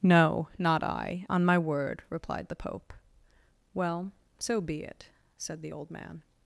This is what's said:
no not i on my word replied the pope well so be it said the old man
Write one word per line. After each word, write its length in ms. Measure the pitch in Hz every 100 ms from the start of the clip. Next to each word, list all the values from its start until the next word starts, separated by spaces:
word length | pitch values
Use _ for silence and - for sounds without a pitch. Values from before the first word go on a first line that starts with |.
no 460 | 185 170 160 - 160 -
not 240 | 175 160
i 460 | - - 50 180 185
on 140 | 180
my 160 | 180 175
word 440 | 160 143 139 - -
replied 380 | 165 - - 175
the 80 |
pope 380 | - - - _ - _ _ _ _ _ _ _
well 400 | 185 175 170 190 _ _ _
so 220 | - 226
be 240 | 160 151
it 240 | - - - _ _ _
said 240 | - 160
the 120 | 156
old 180 | 156 151
man 320 | 165 156 156 _ _